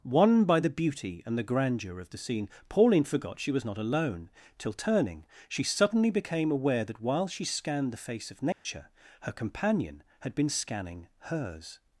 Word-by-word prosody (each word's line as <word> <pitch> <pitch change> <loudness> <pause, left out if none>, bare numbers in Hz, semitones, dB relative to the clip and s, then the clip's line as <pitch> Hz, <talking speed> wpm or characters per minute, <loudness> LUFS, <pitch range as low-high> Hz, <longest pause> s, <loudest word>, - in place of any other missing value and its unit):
Won 205 - +7
by 170 -4 +6
the 165 +1 +2
beauty 140 - -3
and 115 +1 -1
the 120 - -1
grandeur 120 -6 -1
of 90 -2 -13
the - - -13
scene, 110 -5 -4 0.2
Pauline 205 -6 +7
forgot 145 -1 -4
she - - -1
was 135 -3 -1
not 105 -2 -6
alone, 110 - -2 0.3
till 110 - -5
turning, 105 - 0 0.2
she - - -2
suddenly 225 +3 +4
became 165 -7 0
aware 135 -4 +2
that 110 0 -11
while 140 +11 0
she 185 +1 -6
scanned 145 -6 -1
the - - -10
face 115 -2 -8
of - - -19
nature - - -4 0.3
her - - -6
companion 110 - -2 0.2
had - - -7
been 150 +1 +1
scanning 90 -11 -4 0.2
hers. 90 - -7
135 Hz, 180 wpm, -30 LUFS, 110-165 Hz, 0.3 s, Won